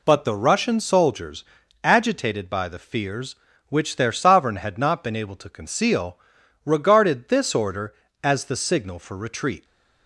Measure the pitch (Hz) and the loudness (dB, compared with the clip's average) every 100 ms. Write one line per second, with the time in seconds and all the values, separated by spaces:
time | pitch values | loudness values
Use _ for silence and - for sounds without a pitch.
0 | - 147 131 104 127 196 - 226 - 190 | 4 2 2 0 2 2 0 -4 2 2
1 | 156 101 80 76 - _ _ _ 151 220 | 2 0 -12 -14 -20 _ _ _ 4 4
2 | 233 180 117 104 92 98 90 85 _ 120 | 4 -2 -4 -4 -6 -6 -6 -10 _ -6
3 | 98 107 131 - _ _ _ 147 151 - | -6 -8 -12 -16 _ _ _ -2 -2 -2
4 | 123 - 180 190 131 98 104 98 143 170 | -2 4 6 6 4 -4 -8 -2 -2 -2
5 | 117 110 104 98 - - 80 - 233 165 | -4 -6 -8 -12 -18 -16 -12 -2 0 0
6 | 90 - _ _ _ _ - 151 175 214 | -2 -12 _ _ _ _ -2 0 6 6
7 | 190 127 - 269 262 135 101 92 104 _ | 6 0 0 0 0 -2 -2 -4 -10 _
8 | _ _ 143 139 - 123 - 170 95 87 | _ _ 0 0 -2 -6 -2 -2 -4 -14
9 | - 95 110 - 143 87 _ _ _ _ | -12 -10 -10 -6 -6 -6 _ _ _ _